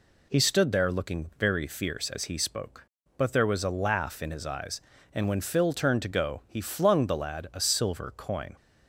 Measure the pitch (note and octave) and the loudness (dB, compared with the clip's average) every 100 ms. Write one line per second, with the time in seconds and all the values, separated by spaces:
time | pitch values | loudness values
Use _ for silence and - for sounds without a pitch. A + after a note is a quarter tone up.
0 | _ _ _ C#3+ - G3 E3+ G2 F2+ F2+ | _ _ _ 2 4 4 4 4 2 0
1 | - E2+ D#2+ - G#2+ F2+ D2 - F#2 - | -2 -6 -6 2 2 2 -2 -4 -4 -4
2 | - - - E2 - - - - _ _ | -8 -6 -6 -4 -4 -4 -10 -16 _ _
3 | _ - B2+ C3 G#2+ G2+ F#2+ F#2 G2+ G#2 | _ -2 2 4 4 2 0 0 2 2
4 | D#2+ - D#2+ D#2+ D#2 C#2 - - _ - | -2 -6 -8 -6 -6 -6 -8 -10 _ -20
5 | _ B2 G2+ G2 - E3 F3 - C#3+ A#2+ | _ -2 0 0 0 0 0 2 2 2
6 | F#2+ F#2 D2+ C2+ _ A2+ - - F#3+ F3+ | 0 0 0 -4 _ -8 -8 2 4 4
7 | A2 D#2+ D2 D#2 - F#2 - - G#2+ E2+ | 2 0 -2 -8 -10 -4 0 0 0 -2
8 | C#2 - - F#2 G1+ - _ _ | -8 -10 -6 -6 -6 -14 _ _